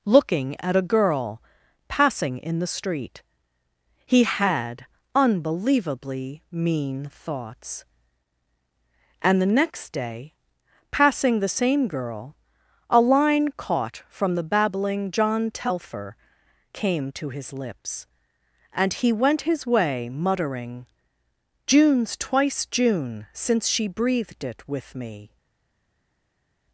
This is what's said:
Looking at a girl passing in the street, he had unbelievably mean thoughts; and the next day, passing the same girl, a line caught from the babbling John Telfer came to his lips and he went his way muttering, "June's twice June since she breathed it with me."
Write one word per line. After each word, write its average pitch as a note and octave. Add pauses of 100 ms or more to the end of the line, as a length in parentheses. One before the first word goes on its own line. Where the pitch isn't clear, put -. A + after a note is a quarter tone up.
Looking F3+
at F3+
a F#3+
girl E3 (440)
passing D#3+
in E3
the F3
street, D#3 (840)
he B3
had B2+ (260)
unbelievably E3 (100)
mean D3+
thoughts; - (1400)
and F#3+
the F#3+
next C#4+
day, A#2+ (560)
passing C4
the G3
same C4
girl, B2 (540)
a A#3+
line D4
caught B2
from F#3
the E3+
babbling G3+
John A3
Telfer G#2 (580)
came D#3+
to D3
his C3
lips - (680)
and F#3+
he A#3+
went C4+
his D#4+
way D3
muttering, C3 (800)
"June's C#4
twice -
June C#3+
since -
she A3
breathed A#3
it B2
with C#3
me." A2 (1400)